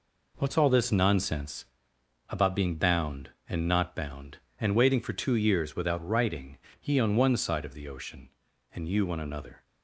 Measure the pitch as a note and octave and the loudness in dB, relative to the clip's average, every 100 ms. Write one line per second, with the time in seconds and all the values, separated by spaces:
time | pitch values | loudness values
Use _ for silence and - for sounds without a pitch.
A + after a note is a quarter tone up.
0 | _ _ _ - C#3 - D3 B2+ - G2 | _ _ _ -4 0 4 4 4 4 4
1 | F#2+ G2+ - D2+ C#2+ - - _ _ _ | 6 4 0 -4 -6 -12 -18 _ _ _
2 | _ _ _ F#2+ F#2+ F#2 F#2 D#2+ F#2 E2+ | _ _ _ 0 2 2 -2 2 2 2
3 | D#2 C#2 C#2 _ - E2+ E2+ F2 E2+ - | 0 -6 -12 _ -6 -2 2 0 0 -6
4 | D2+ C#2 C#2+ - _ _ A2 G2+ C3 C3 | -8 -8 -14 -18 _ _ 0 2 2 2
5 | - G2 - A#2 G#2+ F#2 D2+ F2+ E2+ E2+ | -2 -6 -2 0 2 0 -2 -4 -2 -4
6 | E2 A2+ A#2+ C#2+ C2+ C2+ - - - C#3 | -2 0 0 -4 -10 -18 -20 -12 -2 0
7 | A2+ G#2+ C3 A#2+ - D#2+ D2 D2+ C#2+ C2+ | 2 2 2 2 -2 -4 -4 -10 -12 -10
8 | - C#2 - _ _ _ _ - E2 G#2 | -12 -14 -20 _ _ _ _ -8 -2 0
9 | F#2 E2 D2+ D2 - - _ _ | 0 -2 -4 -6 -10 -18 _ _